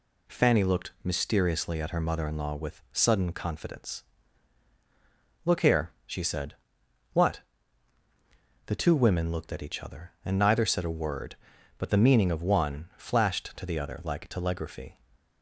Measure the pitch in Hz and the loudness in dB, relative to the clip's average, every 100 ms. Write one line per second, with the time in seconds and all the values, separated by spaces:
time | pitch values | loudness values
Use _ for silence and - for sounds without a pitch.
0 | _ _ _ - 123 113 95 90 - _ | _ _ _ 2 4 4 4 0 -2 _
1 | 92 87 - 104 90 80 - 80 78 85 | -6 -4 0 2 2 0 -4 -4 -4 -2
2 | 80 80 76 76 73 73 76 - _ - | -2 -2 -2 -2 -4 -4 -8 -10 _ -2
3 | - 107 90 - 87 78 - - - - | 2 2 0 -2 -6 -6 -10 -12 -12 -14
4 | _ _ _ _ _ _ _ _ _ _ | _ _ _ _ _ _ _ _ _ _
5 | _ _ _ _ 165 170 151 85 80 _ | _ _ _ _ 0 4 4 4 0 _
6 | - - 85 78 71 - _ _ _ _ | -10 -6 -4 -4 -6 -10 _ _ _ _
7 | _ 175 175 - _ _ _ _ _ _ | _ 0 0 0 _ _ _ _ _ _
8 | _ _ _ _ _ _ - 107 170 156 | _ _ _ _ _ _ -8 0 4 6
9 | 120 87 82 82 - 78 78 - - 78 | 4 4 0 -4 -6 -10 -8 -10 -10 -12
10 | 85 _ 98 95 104 113 110 - 85 82 | -16 _ -4 2 4 2 2 0 -2 -4
11 | 78 71 - - _ _ _ _ - 101 | -4 -4 -8 -14 _ _ _ _ 0 4
12 | 123 127 92 80 87 98 76 71 87 _ | 6 6 4 0 2 2 2 -4 -12 _
13 | - 120 104 - - - 87 80 71 - | -2 0 0 -2 -10 -12 -6 -4 -4 -6
14 | 82 71 - - 90 87 82 - 64 - | -6 -6 -6 -4 -4 -4 -8 -10 -16 -18
15 | _ _ _ _ | _ _ _ _